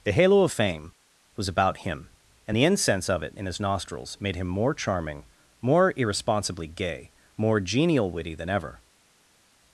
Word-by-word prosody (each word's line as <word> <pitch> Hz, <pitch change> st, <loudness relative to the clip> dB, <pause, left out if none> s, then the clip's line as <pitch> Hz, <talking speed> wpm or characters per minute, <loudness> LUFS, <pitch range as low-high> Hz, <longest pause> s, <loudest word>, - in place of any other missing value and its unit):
The -, -, +1 dB
halo 190 Hz, +3 st, +7 dB
of 180 Hz, -, +3 dB
fame 90 Hz, -, -2 dB, 0.4 s
was -, -, -4 dB
about -, -, +2 dB
him, -, -, -8 dB, 0.4 s
and 105 Hz, -, -2 dB
the 125 Hz, +7 st, +5 dB
incense 160 Hz, -, +3 dB
of 85 Hz, -, 0 dB
it 75 Hz, -, -8 dB
in 100 Hz, -, -9 dB
his 90 Hz, +2 st, -6 dB
nostrils 100 Hz, -3 st, -5 dB
made 100 Hz, -3 st, -3 dB
him 90 Hz, +1 st, -6 dB
more 105 Hz, -, 0 dB
charming, 80 Hz, -, -4 dB, 0.4 s
more 170 Hz, +9 st, +5 dB
irresponsibly 100 Hz, -7 st, -1 dB
gay, 90 Hz, +3 st, -7 dB, 0.3 s
more 110 Hz, -1 st, +2 dB
genial 125 Hz, -, +2 dB
witty 85 Hz, -1 st, -8 dB
than 85 Hz, +2 st, -9 dB
ever. 95 Hz, -8 st, -4 dB
100 Hz, 165 wpm, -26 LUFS, 85-125 Hz, 0.4 s, halo